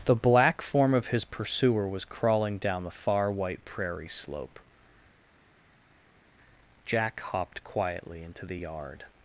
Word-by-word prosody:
The 125 - +6
black 125 +6 +6
form 135 -2 +4
of 125 - +1
his 120 -3 0
pursuer 110 -1 +2
was 95 -1 -6
crawling 110 -2 +1
down 95 -2 -3
the 85 - -9
far 100 +3 0
white 95 -2 -5
prairie - - -6
slope. - - -3 2.3
Jack 110 -1 0
hopped - - -6
quietly 85 0 -5
into 85 +3 -14
the 90 0 -8
yard. 80 -6 -11
100 Hz, 130 wpm, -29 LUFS, 90-115 Hz, 2.3 s, The